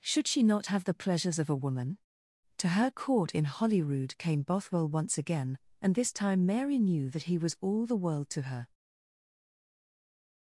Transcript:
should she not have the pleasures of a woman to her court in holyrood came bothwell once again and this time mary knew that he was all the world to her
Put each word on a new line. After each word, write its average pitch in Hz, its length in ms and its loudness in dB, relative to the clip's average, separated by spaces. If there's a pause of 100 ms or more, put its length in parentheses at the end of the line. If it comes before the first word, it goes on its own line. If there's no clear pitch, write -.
should - 220 0
she - 160 2
not 214 260 4
have 190 200 0
the 185 80 0
pleasures 175 460 0
of 151 100 0
a 147 80 2
woman 131 400 -4 (640)
to 180 100 0
her 214 200 2
court 226 460 0
in 160 80 2
holyrood 147 760 0
came 151 260 0
bothwell 175 440 -2
once 156 300 -2
again 139 420 -4 (220)
and 196 120 2
this 240 200 0
time 190 320 2
mary 254 340 0
knew 170 300 2
that 147 140 -6
he 175 140 0
was 165 220 -2
all 208 260 0
the 233 140 -2
world 156 320 -2
to 147 120 -4
her 127 260 -8 (1800)